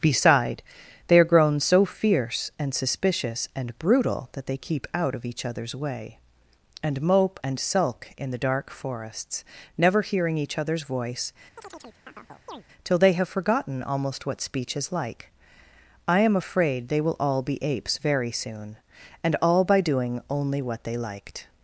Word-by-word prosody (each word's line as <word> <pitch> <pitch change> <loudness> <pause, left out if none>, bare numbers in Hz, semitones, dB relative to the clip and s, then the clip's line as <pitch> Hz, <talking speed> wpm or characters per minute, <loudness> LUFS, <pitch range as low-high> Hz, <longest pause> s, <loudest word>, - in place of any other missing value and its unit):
Beside, 155 -6 +5 0.4
they 175 - +9
are 170 - +9
grown 155 -3 +5
so 180 +7 +6
fierce 180 - 0
and 140 -3 -4
suspicious 130 -2 0
and 120 -3 -7
brutal 210 - +2
that 135 -1 -10
they 135 - -3
keep 140 +2 -5
out 165 -7 0
of 125 - -8
each 120 +1 -7
other's 120 -1 -6
way, 130 -5 -7 0.6
and 145 -3 -3
mope 190 +2 +3
and 135 -1 -3
sulk 170 - 0
in 135 -2 -6
the 125 - -4
dark 135 +1 -2
forests, 115 -5 -7 0.3
never 180 +6 +5
hearing 175 -5 -1
each 145 +1 -4
other's 160 +1 -2
voice, 125 -3 -5 1.5
till 180 -1 +3
they 190 +1 +7
have 185 0 0
forgotten 175 - -1
almost 135 -1 -4
what 135 - -5
speech 135 +1 -4
is 145 +5 -4
like. 150 -10 -6 0.8
I 180 +4 +5
am 220 -2 +5
afraid 150 -9 0
they 150 +2 +1
will 165 +1 -1
all 135 -1 +1
be 135 +1 -5
apes 140 -1 -1
very 135 -6 0
soon, 110 -2 -7 0.4
and 165 -2 +2
all 170 +2 +5
by 195 +1 +5
doing 125 -7 -1
only 140 0 -2
what 120 -2 -6
they 115 0 -4
liked." 105 -4 -9
140 Hz, 160 wpm, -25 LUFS, 125-170 Hz, 1.5 s, they